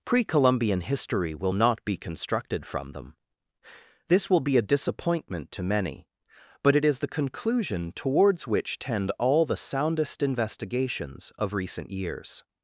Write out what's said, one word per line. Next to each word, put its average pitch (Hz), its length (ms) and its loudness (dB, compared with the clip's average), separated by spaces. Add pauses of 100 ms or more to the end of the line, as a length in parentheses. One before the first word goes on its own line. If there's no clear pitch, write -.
Pre 247 180 2
Columbian 120 580 4
history 92 520 -2
will 92 200 -2
not 110 340 2
be 101 120 -2
constructed 87 680 -4
from 69 260 -8
them. 69 240 -14 (960)
This 185 200 4
will 175 120 4
be 135 160 2
a 117 40 8
disappointment 117 920 -2
to 92 100 -6
many, 90 460 -2 (540)
but 139 120 6
it 143 80 4
is 147 160 2
the 139 80 -2
conclusion 147 840 -2
towards 170 560 2
which 104 320 0
tend 101 400 -2
all 143 260 4
the 117 120 0
soundest 151 640 -2
investigations 120 1120 -4
of 101 180 0
recent 92 380 -4
years." 92 540 -6 (180)